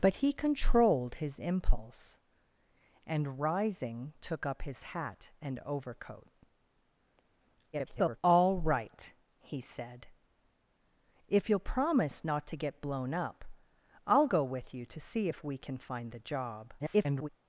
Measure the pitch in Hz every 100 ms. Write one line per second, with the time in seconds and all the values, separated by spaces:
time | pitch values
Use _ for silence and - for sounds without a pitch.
0 | 196 - 285 277 302 285 - 233 233 139
1 | 123 - 151 - 170 185 - 113 113 -
2 | - - _ _ _ _ _ _ _ _
3 | - 156 143 131 151 180 214 190 123 117
4 | 139 - - 160 143 135 - 127 - 175
5 | 135 - - - 143 131 - 143 131 117
6 | - 104 - _ _ _ _ _ _ _
7 | _ _ _ _ _ _ _ 147 127 -
8 | 170 113 143 175 185 190 160 131 107 -
9 | - _ _ _ - 143 - - 120 123
10 | - - _ _ _ _ _ _ _ _
11 | _ _ _ 202 - 202 - - 294 294
12 | 151 - 160 147 - 151 147 - 143 139
13 | 127 170 135 - - - _ _ _ -
14 | - 233 294 170 131 127 - 127 120 160
15 | - 226 190 - 147 135 - 131 - 123
16 | 117 117 - 143 123 107 113 - 147 208
17 | 147 139 151 _